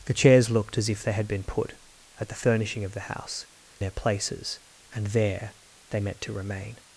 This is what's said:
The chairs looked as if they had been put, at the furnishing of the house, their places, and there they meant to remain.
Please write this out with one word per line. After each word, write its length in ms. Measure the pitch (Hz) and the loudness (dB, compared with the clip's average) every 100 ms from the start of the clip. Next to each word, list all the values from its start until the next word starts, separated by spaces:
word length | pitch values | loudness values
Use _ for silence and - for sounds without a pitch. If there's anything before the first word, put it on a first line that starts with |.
The 80 | - | -2
chairs 360 | - 135 127 117 | 6 10 10 8
looked 280 | 113 104 - | 0 0 -2
as 120 | 107 | -2
if 140 | 104 | -2
they 80 | - | -2
had 160 | 104 107 | -2 -2
been 160 | 101 | -6
put, 320 | - - - - - - - - | -4 -4 -6 -10 -20 -20 -20 -12
at 100 | 113 | -10
the 60 | |
furnishing 480 | - 127 113 107 113 | 0 2 2 0 -6
of 100 | 98 | -8
the 80 | 98 | -8
house, 460 | - - - - - - - - | -8 -10 -8 -12 -14 -20 -20 -6
their 100 | 95 | -6
places, 720 | - 113 101 - - - - - - - | -2 0 0 -4 -6 -10 -12 -16 -20 -12
and 140 | 113 104 | -6 0
there 460 | 110 107 95 107 - - - - | 2 2 -2 -10 -14 -20 -20 -6
they 100 | 107 | -4
meant 200 | 101 95 | -4 -6
to 100 | - | -8
remain. 480 | 104 98 95 104 120 - | -8 -6 -8 -10 -16 -20